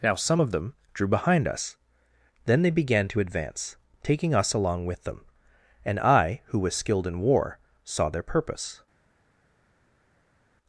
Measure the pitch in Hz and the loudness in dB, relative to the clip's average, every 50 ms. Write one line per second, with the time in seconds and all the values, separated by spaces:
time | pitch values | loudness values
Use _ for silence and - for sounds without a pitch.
0 | - 110 98 - - - 160 170 156 120 92 78 82 113 - _ _ _ _ - | 2 0 0 0 0 0 2 2 2 2 0 -2 -4 -6 -12 _ _ _ _ -2
1 | 101 98 104 92 - 170 180 165 117 73 - - - - - _ _ _ _ _ | 0 2 2 2 4 4 4 4 2 0 -4 -4 -8 -12 -12 _ _ _ _ _
2 | _ _ _ _ _ _ _ _ _ - 117 147 180 175 160 165 151 127 117 104 | _ _ _ _ _ _ _ _ _ 2 4 4 4 4 2 2 2 2 2 2
3 | 98 98 - 110 98 90 95 87 76 64 - - - - - _ _ _ _ _ | 2 2 0 0 -2 0 -2 -4 -4 -4 -8 -10 -12 -12 -14 _ _ _ _ _
4 | - - 147 151 - 165 151 104 98 - - 117 98 90 87 87 87 87 87 - | -2 -2 0 0 0 2 2 2 2 2 0 0 0 0 0 -2 -4 -4 -6 -6
5 | _ - - 50 - _ _ _ _ _ _ _ _ _ _ _ - - 101 107 | _ -12 -12 -12 -18 _ _ _ _ _ _ _ _ _ _ _ -6 -4 -4 0
6 | 110 123 139 117 82 80 107 - _ - - 107 92 90 - - - - 107 95 | 2 4 4 4 4 2 -4 -8 _ -4 -2 -2 0 -2 -4 -4 -2 -2 -2 -2
7 | 90 90 85 87 95 127 139 95 - - - _ _ _ _ _ _ - - - | -2 -4 -4 -2 2 2 2 2 2 -2 -8 _ _ _ _ _ _ -10 -4 -2
8 | 90 78 - 120 - - - 165 - - - - - - - - _ _ _ _ | -2 -2 -2 -6 -6 -2 -4 -4 -4 -4 -10 -10 -12 -14 -14 -18 _ _ _ _
9 | _ _ _ _ _ _ _ _ _ _ _ _ _ _ _ _ _ _ _ _ | _ _ _ _ _ _ _ _ _ _ _ _ _ _ _ _ _ _ _ _
10 | _ _ _ _ _ _ _ _ _ _ _ _ _ | _ _ _ _ _ _ _ _ _ _ _ _ _